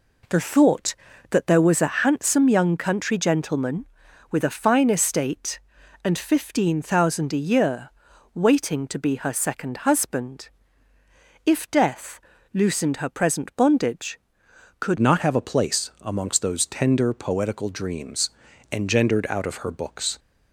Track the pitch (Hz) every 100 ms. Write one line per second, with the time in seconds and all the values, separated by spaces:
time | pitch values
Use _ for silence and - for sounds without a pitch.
0 | _ _ _ 175 - 285 285 - - -
1 | - - - - - 165 170 165 160 -
2 | 262 294 - 294 269 202 180 170 - 202
3 | - 220 175 160 156 143 127 160 269 _
4 | - - _ 165 147 - 220 254 262 196
5 | - 170 135 - - - _ _ - _
6 | 190 175 - 302 - - 180 160 - 180
7 | 170 156 147 147 151 254 170 120 123 _
8 | _ _ _ 175 208 277 - 147 135 143
9 | 147 135 143 - - 131 135 123 - 294
10 | - 131 123 131 - _ _ _ _ _
11 | _ _ _ _ - 320 - 302 220 -
12 | - - _ _ _ 185 202 - 156 139
13 | 143 - 170 151 - - 269 294 123 120
14 | - - _ _ _ - _ _ - 98
15 | 120 175 160 127 - 135 90 - - _
16 | 110 101 95 - 95 87 - - 131 127
17 | 123 120 - 95 104 104 104 92 95 82
18 | 69 78 - _ _ - _ 107 98 117
19 | 117 107 - 104 92 - 92 85 82 -
20 | - - _ _ _